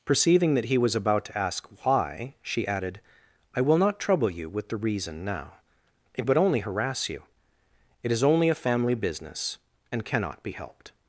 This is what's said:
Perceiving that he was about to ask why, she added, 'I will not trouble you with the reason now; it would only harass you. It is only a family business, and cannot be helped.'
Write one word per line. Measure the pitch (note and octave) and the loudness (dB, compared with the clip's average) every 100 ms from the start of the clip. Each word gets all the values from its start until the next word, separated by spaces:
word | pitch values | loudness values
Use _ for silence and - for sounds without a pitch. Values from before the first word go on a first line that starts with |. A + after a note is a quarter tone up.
Perceiving | - C#3+ - F3+ E3+ | 0 2 4 4 4
that | C3+ | 2
he | A2+ C3 | 2 2
was | A#2+ | 2
about | G#2+ G2+ G#2 | 2 2 0
to | - G#2 | 0 -4
ask | F#2+ - - G2+ | -4 -6 -12 -6
why, | C3 C3+ D2+ D2+ B2+ - | 0 2 0 -8 -12 -12
she | - - G2+ | -6 -4 -2
added, | G2 F#2 F#2+ _ _ _ _ _ | -4 -4 -8 _ _ _ _ _
'I | - | -2
will | C3+ D#3+ | 2 4
not | G3+ G3+ | 4 0
trouble | - F3+ A2 | 0 2 2
you | E2+ D#2+ | -2 -6
with | G2+ - | -6 -6
the | A2 | -4
reason | A2 G2+ E2 D#2+ | -2 -2 -6 -8
now; | G2 F2+ C#2 - _ _ _ _ _ | -6 -6 -10 -18 _ _ _ _ _
it | - A#2+ | -4 2
would | C3+ | 4
only | G3 C3 | 4 2
harass | G2 G2 B2+ C3 - | -2 -4 -4 -4 -8
you. | D2+ - _ _ _ _ _ _ _ | -8 -12 _ _ _ _ _ _ _
It | A#2+ | -2
is | A2+ | 2
only | C#3 E3 E3 | 4 6 4
a | |
family | D#3 B2+ A#2+ A#2+ | 2 0 2 2
business, | A#2+ G2 D2+ D#2 - - - _ _ _ | 0 -2 -4 -10 -10 -10 -10 _ _ _
and | A#2 - | -8 -2
cannot | A#2+ E2+ - | -2 -2 -6
be | - | -12
helped.' | F2+ B1+ - - _ | -10 -14 -14 -20 _